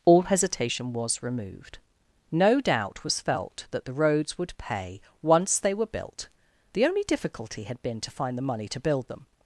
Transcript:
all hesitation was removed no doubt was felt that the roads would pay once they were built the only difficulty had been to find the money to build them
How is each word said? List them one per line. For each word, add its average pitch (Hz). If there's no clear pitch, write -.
all 175
hesitation 127
was 117
removed 110
no 202
doubt 120
was -
felt -
that 123
the 131
roads 151
would 175
pay 95
once 165
they 196
were 220
built -
the 233
only 403
difficulty 113
had 120
been 113
to -
find 127
the 131
money 110
to -
build 139
them -